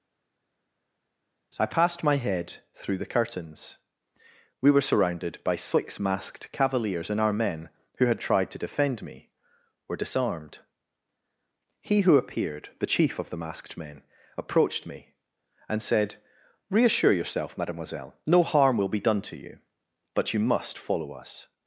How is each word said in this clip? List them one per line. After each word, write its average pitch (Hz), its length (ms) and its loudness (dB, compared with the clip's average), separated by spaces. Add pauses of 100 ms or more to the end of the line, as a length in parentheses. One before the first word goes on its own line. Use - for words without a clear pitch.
(1600)
"I 110 60 2
passed - 380 0
my 147 140 4
head 95 400 -2 (160)
through - 240 -4
the 90 80 -4
curtains. 87 720 -4 (840)
We 143 100 6
were 139 100 6
surrounded 87 600 0
by 90 120 2
six - 440 0
masked 98 520 -2
cavaliers, 110 600 0
and 107 100 0
our 107 120 2
men, 90 360 -4 (300)
who 123 80 4
had 117 120 0
tried 95 320 0
to - 80 -10
defend 131 440 -2
me, 71 260 -14 (580)
were 87 100 -4
disarmed. 90 600 -2 (1200)
He 208 200 2
who 170 160 6
appeared 85 520 -2 (100)
the 104 80 -2
chief - 340 0
of 87 120 -6
the 87 60 -6
masked 82 380 -6
men 76 280 -12 (340)
approached - 480 0
me, 73 300 -14 (520)
and 107 160 0
said; 107 320 2 (540)
'Reassure 190 440 4
yourself, 82 440 -2
mademoiselle, 80 580 -6 (120)
no 170 160 6
harm 135 340 4
will 98 140 2
be 104 100 -2
done 104 220 2
to - 160 -6
you, - 220 -14 (540)
but - 200 0
you 107 60 0
must 113 380 0
follow 80 360 -4
us. - 340 -12 (180)